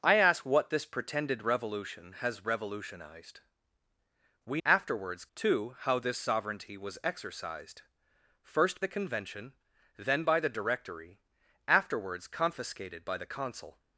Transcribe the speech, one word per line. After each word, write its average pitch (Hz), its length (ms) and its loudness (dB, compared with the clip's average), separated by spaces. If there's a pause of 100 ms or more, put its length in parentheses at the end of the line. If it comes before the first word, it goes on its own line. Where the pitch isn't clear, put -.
I 180 120 8
ask 190 280 6
what 139 280 4
this 151 140 0
pretended 135 580 -2
revolution 104 760 -2
has 110 260 -4
revolutionized? 101 920 -6 (1040)
We 143 180 -4
afterwards, 107 680 0
too, 123 460 2
how 127 180 2
this 123 200 -2
sovereignty 104 600 -2
was 98 240 -8
exercised; 85 800 -8 (580)
first - 400 2
the 190 80 -2
Convention, 120 680 -6 (420)
then 135 260 0
by 160 160 6
the 156 80 0
Directory, 98 720 -4 (480)
afterwards 107 640 2
confiscated 98 760 -4
by 92 140 -4
the 87 100 -8
Consul. 127 520 -8 (180)